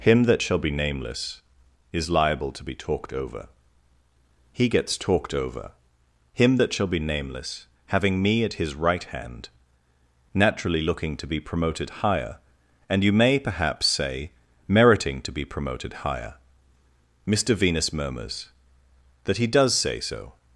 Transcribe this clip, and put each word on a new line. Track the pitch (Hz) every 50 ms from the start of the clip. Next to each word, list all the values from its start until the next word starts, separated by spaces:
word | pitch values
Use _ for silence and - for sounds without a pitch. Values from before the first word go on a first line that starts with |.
Him | - 110 113 120 120
that | 117 113 -
shall | - - 95
be | 82 80 78
nameless | 71 73 73 73 71 67 60 60 58 - - - - - _ _ _ _ _ _ _ _ _ _ -
is | 85 78 80
liable | 85 80 78 76 76 65 73 69 65
to | - -
be | - 64
talked | - - - 76 69 - - 65
over. | 65 67 62 58 52 50 - _ _ _ _ _ _ _ _ _ _ _ _ _ _ _ _ _ _ _ _ _
He | - 123 120
gets | 110 87 - - -
talked | - - - 92 82 - - -
over. | 69 65 64 60 57 50 - _ _ _ _ _ _ _ _ _ _ _ _ _
Him | - 120 123 131
that | 123 113 -
shall | - - 101
be | 90 90 82
nameless, | 78 78 76 73 69 67 64 64 - - - - - _ _ _ _
having | - - 95 95 98 95 92
me | 95 104 110 117 113
at | 101 - -
his | 87 76 69
right | 71 80 85 90 90 -
hand, | - - 64 58 60 60 57 - - _ _ _ _ _ _ _ _ _ _ _ _ _ _ _ _ -
naturally | 95 101 107 - - - 98 85 80 78
looking | 85 82 - - 78 73
to | - -
be | 71 80 76
promoted | - - - 85 82 82 78 - 76 71 - - -
higher, | 107 95 78 60 55 - - _ _ _ _ _ _ _ _ _
and | _ 95 98 98
you | 101
may | 101 107 117 127 139 135
perhaps | 139 123 90 90 85 73 - - -
say | - - - 73 67 64 65 73 - _ _ _ _ _ _ _
meriting | - 98 110 117 120 107 95 - 71 67 65 -
to | -
be | 65 73 69
promoted | - - 73 71 65 64 64 - 64 - - -
higher' | 71 67 62 58 55 - _ _ _ _ _ _ _ _ _ _ _ _ _ _ _ _ _ _
(Mister | 98 107 104 - - 113
Venus | 87 98 90 82 80 - -
murmurs | - 78 71 69 64 60 57 53 - - - _ _ _ _ _ _ _ _ _ _ _ _ _ _ _ _
that | - 98
he | - 117
does | 113 117 139 135 123 110
say | - - 69 58 57
so.) | - - - 55 50 55 _ _ _ _ _